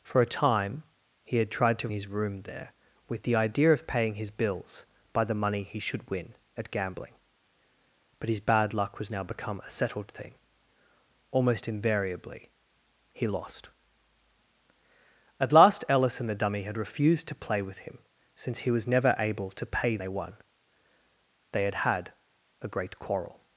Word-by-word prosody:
For 130 - +3
a 120 - +1
time 110 +7 +2 0.4
he 120 - -2
had 110 -2 +1
tried 115 -2 +3
to 120 - -3
his 100 -1 -5
room 100 -1 -4
there - - -12 0.3
with 115 -2 -6
the 120 - +2
idea 110 +8 +5
of 150 - +2
paying 115 -4 0
his 105 -1 -7
bills 105 -4 -4 0.3
by 115 - +2
the 115 0 -2
money 105 -1 -1
he 105 +3 -9
should - - -4
win - - -6 0.2
at - - -8
gambling. 95 -2 -5 1.1
But - - -6
his 110 -2 0
bad 110 0 +3
luck 100 -2 -2
was 105 +1 -5
now 100 -3 -4
become 90 - -7
a - - -13
settled - - -2
thing - - -14 1.0
almost 125 -3 +2
invariably 105 -5 -2 0.6
he - - -2
lost. - - -7 1.7
At 135 -1 0
last 165 +6 +10
Ellis 130 -2 +4
and 115 - -3
the 105 - -1
Dummy 105 -1 -1
had 105 +3 -7
refused 150 +9 +2
to - - -4
play 105 -2 -2
with 95 0 -9
him, - - -15 0.4
since 125 -1 -5
he 125 - 0
was 120 -1 0
never 125 +1 +5
able 105 -3 -2
to 105 - -7
pay 115 -1 0
they 95 -1 -6
won. 95 +1 -7 1.1
They 100 - 0
had 100 0 -1
had - - 0 0.5
a - - -6
great - - -6
quarrel. - - -5
110 Hz, 170 wpm, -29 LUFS, 100-120 Hz, 1.7 s, last